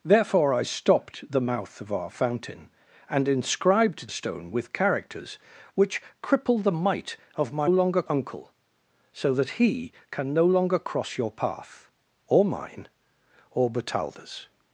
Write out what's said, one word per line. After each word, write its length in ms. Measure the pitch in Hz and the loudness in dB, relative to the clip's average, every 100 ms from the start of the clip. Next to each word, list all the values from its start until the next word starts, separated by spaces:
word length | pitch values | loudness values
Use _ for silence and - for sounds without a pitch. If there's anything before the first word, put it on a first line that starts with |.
Therefore 480 | 160 220 202 190 147 | 4 4 4 2 2
I 120 | 123 | 0
stopped 640 | 120 - - 170 - - - | -2 -2 2 2 2 -18 -4
the 120 | 139 | -2
mouth 380 | 123 120 95 - | 0 -4 -6 -14
of 140 | 104 | -6
our 160 | 101 87 | -4 -6
fountain, 640 | - 123 120 - 85 80 _ _ - - | -2 -2 -2 -8 -16 -20 _ _ -20 -4
and 200 | 143 135 | 0 2
inscribed 800 | 135 - - 185 202 226 - 107 | 0 -2 0 2 4 2 -2 -12
stone 420 | - 107 82 85 | -8 -6 -8 -6
with 200 | 117 - | -6 -6
characters 640 | - 190 127 - - 120 - - - - | -2 0 0 -4 -14 -14 -16 -20 -20 -8
which 260 | - 196 - - _ | 0 0 0 -10 _
cripple 400 | - 277 - 233 | 0 0 2 2
the 100 | 202 | 2
might 440 | 165 190 131 - - _ | 0 0 -2 -6 -16 _
of 180 | - 131 | -4 -4
my 160 | 147 151 | 0 2
longer 360 | 185 185 180 - | 4 2 0 0
uncle; 440 | 143 127 - - _ _ _ _ _ _ | -2 -2 -12 -16 _ _ _ _ _ _
so 200 | - 147 | -4 0
that 280 | 131 131 - | 0 -2 2
he 300 | 233 90 82 - _ | 2 2 -6 -14 _
can 240 | - 135 | -6 -2
no 100 | 151 | 2
longer 360 | 175 185 180 180 | 4 4 2 0
cross 360 | - 143 - - | -2 -4 -4 -4
your 140 | 113 | -4
path, 580 | - 120 - - - _ _ _ _ _ | -2 -4 -4 -14 -20 _ _ _ _ _
or 180 | 147 | 4
mine, 440 | 202 85 71 - - _ _ _ _ _ _ | 4 -2 -8 -14 -16 _ _ _ _ _ _
or 180 | - 123 | 0 0
Bertalda's. 760 | 120 - 104 73 - - - - _ _ | 0 -4 -4 -4 -8 -18 -18 -18 _ _